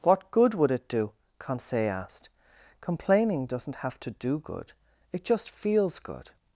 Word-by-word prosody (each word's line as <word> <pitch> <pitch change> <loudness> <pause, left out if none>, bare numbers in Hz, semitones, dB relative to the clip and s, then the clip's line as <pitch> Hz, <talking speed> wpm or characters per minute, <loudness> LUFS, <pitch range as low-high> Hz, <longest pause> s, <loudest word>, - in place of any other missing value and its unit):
"What 190 +1 +4
good 235 0 +6
would 145 -6 +4
it 125 0 -2
do?" 110 -3 -1 0.3
Conseil 120 -4 -1
asked. 95 -1 -7 0.5
"Complaining 195 - +2
doesn't 130 +2 -5
have 130 - -5
to - - -8
do 125 +6 -2
good, 150 - -11 0.4
it 180 0 -5
just 235 -3 +1
feels 210 -4 +1
good! - - -13
150 Hz, 155 wpm, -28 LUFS, 125-195 Hz, 0.5 s, good